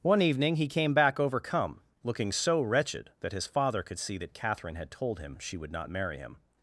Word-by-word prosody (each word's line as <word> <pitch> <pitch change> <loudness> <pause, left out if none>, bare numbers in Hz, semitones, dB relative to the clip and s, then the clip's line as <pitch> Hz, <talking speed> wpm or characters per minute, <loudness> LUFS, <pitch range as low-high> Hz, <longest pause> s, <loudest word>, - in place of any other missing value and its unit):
One 195 +3 +6
evening 150 0 +4
he 155 -2 +1
came 150 0 +2
back 145 -2 +7
overcome, 135 -5 0 0.2
looking 115 -4 -2
so 165 - +3
wretched 115 -6 +1
that - - -6
his 95 -3 -3
father 135 -5 +1
could - - -10
see 100 - -3
that 85 - -10
Catherine 100 -7 -4
had 80 -4 -10
told 115 -7 -4
him 70 -3 -12
she 95 - -6
would 80 -2 -10
not 85 0 -6
marry 95 -5 -4
him. 70 - -13
120 Hz, 215 wpm, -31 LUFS, 85-145 Hz, 0.2 s, back